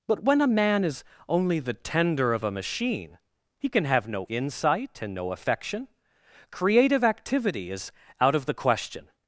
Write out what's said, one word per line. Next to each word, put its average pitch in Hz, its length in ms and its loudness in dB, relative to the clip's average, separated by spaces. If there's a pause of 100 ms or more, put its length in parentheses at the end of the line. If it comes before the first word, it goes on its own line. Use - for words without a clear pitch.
But - 160 0
when 285 180 4
a 285 60 4
man 208 360 2
is 156 200 -4 (260)
only 175 300 0
the 123 140 -4
tender 147 600 0
of 110 100 -2
a 107 80 0
machine, 98 680 -6 (420)
he 277 100 -4
can 180 160 0
have 127 220 2
no 101 220 -4
insight 143 760 -2
and 101 100 -6
no 92 200 -4
affection; 202 560 -4 (640)
creative 240 500 4
activity 214 680 -2
is 95 220 -8 (300)
out 135 160 4
of 135 80 0
the 139 100 -2
question. - 560 -2 (160)